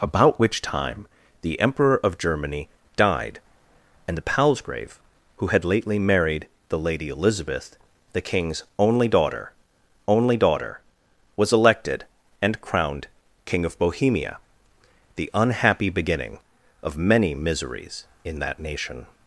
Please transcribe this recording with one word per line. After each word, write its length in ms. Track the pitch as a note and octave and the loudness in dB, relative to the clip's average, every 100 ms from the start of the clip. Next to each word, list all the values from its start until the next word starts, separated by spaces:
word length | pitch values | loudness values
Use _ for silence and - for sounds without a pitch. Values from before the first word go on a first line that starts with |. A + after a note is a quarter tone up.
About 380 | - - D3+ - | -2 4 4 4
which 240 | A2+ - | 0 0
time 420 | - - - G#2 G#2 _ _ _ | -6 -4 -4 -8 -16 _ _ _
the 160 | E2+ D2+ | -6 -2
Emperor 400 | A#2+ C3+ C#3+ C3 | -2 2 2 2
of 140 | G2+ F2 | 0 -2
Germany 520 | E2+ D#2 C#2+ D2 D2 _ _ | -4 -2 -4 -8 -10 _ _
died, 440 | - G#2 D2 A1+ - _ _ _ _ _ _ - | 2 2 2 -6 -14 _ _ _ _ _ _ -8
and 100 | E2 | -6
the 60 | |
Palsgrave, 760 | - - D3 B2+ - A#1+ A1+ - _ _ _ | -4 2 2 2 -4 -10 -10 -18 _ _ _
who 120 | - F#2+ | -6 0
had 160 | G2+ | 0
lately 360 | F2 G#2+ G#2 G#2 | 2 0 0 0
married 480 | G2 F#2+ D#2+ D#2 - _ _ | 2 2 2 -2 -8 _ _
the 100 | E2 | -4
Lady 300 | D#2+ D#2+ D#2 | -2 -4 -6
Elizabeth, 680 | C#2 G2 G2 D#2 C2 - _ _ _ _ | 0 0 0 -6 -8 -10 _ _ _ _
the 80 | F#2 | -6
King's 420 | - F#2+ E2 D#2 - - | -2 -4 -2 -6 -10 0
only 280 | G#2 A#2+ A#2+ | 2 4 4
daughter 460 | G2 D2+ B1 G1+ _ _ _ _ _ - | 2 2 -4 -14 _ _ _ _ _ 0
only 280 | G#2+ B2 A#2 | 2 2 4
daughter, 460 | F#2+ D2 G#1+ - _ _ _ _ _ - | 2 2 -4 -14 _ _ _ _ _ -2
was 160 | G#2 | 2
elected 540 | A2+ A2+ G#2+ - C2+ - _ _ _ | 6 6 4 -4 -6 -8 _ _ _
and 220 | G2+ A2 | -2 -2
crowned 460 | - F#2 D#2 C#2+ - _ _ _ | -4 -2 -2 -4 -12 _ _ _
King 220 | - F2+ E2 | -4 -2 -2
of 120 | - | -2
Bohemia, 600 | F2 - C3+ G2 G1+ G1+ _ _ _ _ _ _ _ - | -2 0 0 0 -4 -12 _ _ _ _ _ _ _ -10
the 140 | E2+ | -4
unhappy 560 | G2+ A#2 A#2 A2+ G2+ G2 | 0 0 2 0 2 -2
beginning 480 | F2+ E2 D#2 A1+ G#1+ _ _ _ _ | -2 -2 -4 -4 -14 _ _ _ _
of 140 | D#2 D2 | -8 -2
many 380 | F2+ A2+ F#2 | 2 4 2
miseries 720 | C#2 D#2+ D#2 C2+ A1+ G1+ - - _ | -2 -4 -4 -6 -12 -14 -18 -20 _
in 140 | F2 D2+ | -10 -6
that 200 | - - | -6 -6
nation. 460 | D#2 D2 - B1 A#1+ _ | -8 -8 -10 -12 -16 _